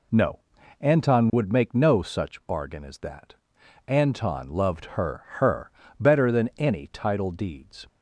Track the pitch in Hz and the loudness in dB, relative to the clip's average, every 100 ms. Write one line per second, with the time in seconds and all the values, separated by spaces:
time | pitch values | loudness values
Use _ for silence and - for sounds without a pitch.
0 | _ 113 87 - _ _ - _ 143 160 | _ 2 2 -2 _ _ -20 _ 2 2
1 | 143 123 113 120 95 123 120 123 156 113 | 4 4 6 4 4 2 2 2 4 4
2 | 82 - 78 - - 82 71 78 69 - | 0 -6 -6 -10 -8 -6 -6 -12 -14 -12
3 | 78 71 _ - _ _ _ _ - 139 | -14 -14 _ -20 _ _ _ _ -2 0
4 | 147 127 107 69 65 82 98 82 - - | 0 0 -4 -4 -6 -2 -2 -2 -8 -6
5 | 85 64 - - 131 117 - _ - _ | -4 -6 -14 0 0 0 -10 _ -20 _
6 | 113 147 123 117 113 - 151 180 - - | 2 4 2 2 -2 -2 -2 -2 -8 -8
7 | 107 101 95 85 98 71 64 - - _ | -4 -2 -4 -6 -8 -10 -18 -20 -20 _